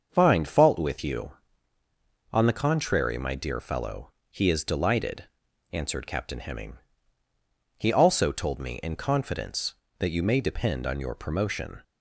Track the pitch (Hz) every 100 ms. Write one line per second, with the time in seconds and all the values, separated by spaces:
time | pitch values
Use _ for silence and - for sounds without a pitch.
0 | _ - 180 92 78 - 151 - 73 -
1 | 71 - 104 - _ _ _ _ _ _
2 | _ _ _ 113 113 117 143 160 - 92
3 | 60 60 67 67 78 62 - 65 55 50
4 | - _ _ - 95 78 - 76 87 117
5 | 60 - - _ _ _ _ 85 73 67
6 | - 69 - 60 - 58 53 60 _ _
7 | _ _ _ _ _ _ _ _ 110 -
8 | 175 - 78 - 76 67 64 60 82 80
9 | - 139 - - 50 - - - _ _
10 | 90 85 95 131 90 - 113 67 64 69
11 | 65 58 - 80 104 - - 50 _ _